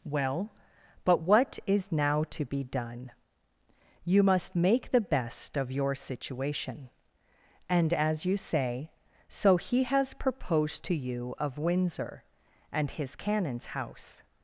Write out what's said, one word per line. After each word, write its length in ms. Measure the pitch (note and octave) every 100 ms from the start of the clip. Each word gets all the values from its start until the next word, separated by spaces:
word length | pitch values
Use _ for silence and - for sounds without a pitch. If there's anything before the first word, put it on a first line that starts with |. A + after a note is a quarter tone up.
Well, 500 | D3+ C#3+ C3+ C#3+ G#3+ - _ _ - -
but 160 | - F3
what 380 | D#3+ G#3+ C4+ - -
is 240 | G3+ -
now 320 | D#3 D3 D3+ D#3+
to 140 | -
be 180 | C3+ C#3
done? 480 | B2+ C3 A#2+ A#2+ B2+ - _ _ _ _ _ _ _ _
You 200 | E3+ G3
must 320 | G3 F#3 -
make 360 | F3 F3+ B3 -
the 100 | B3
best 560 | G3 C#3 A#2 - - D3
of 140 | B2+
your 240 | C3 C#3
situation: 920 | C3+ - C3 - B2 C#3 C#3+ - B2+ B2+ _ _ _ _ _ _ _ -
and 240 | F3 D#3+
as 320 | D3+ D#3 D#3+
you 100 | F3+
say, 540 | G3 - D3+ B2+ B2 D#3 _ _ _ _
so 280 | - G3+ F3+
he 260 | - B3
has 320 | B3+ C#4 C4+
proposed 680 | - C4 - - D#3+ D3+ -
to 100 | -
you 400 | E3 B2+ B2 B2 -
of 200 | D3 C3
Windsor, 680 | E3 F3+ F3+ - A#2 - _ _ _ _ _
and 180 | D#3 D3
his 240 | - C#3
canon's 540 | - G#3 G#3 D#3+ A#2+ -
house. 540 | C#3 A#2+ B2 - - _ _